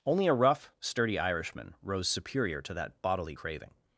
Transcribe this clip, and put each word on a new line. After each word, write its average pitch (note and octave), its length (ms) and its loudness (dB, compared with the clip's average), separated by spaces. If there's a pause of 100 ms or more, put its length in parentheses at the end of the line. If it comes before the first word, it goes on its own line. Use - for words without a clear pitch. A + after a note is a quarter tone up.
Only F3+ 220 4
a E3 80 6
rough, C3 460 4
sturdy A2+ 400 0
Irishman E2+ 640 -4
rose F#2+ 260 -2
superior F2+ 540 -2
to F#2 100 -10
that E2 300 -8
bodily F2+ 320 -2
craving. D2 380 -10 (260)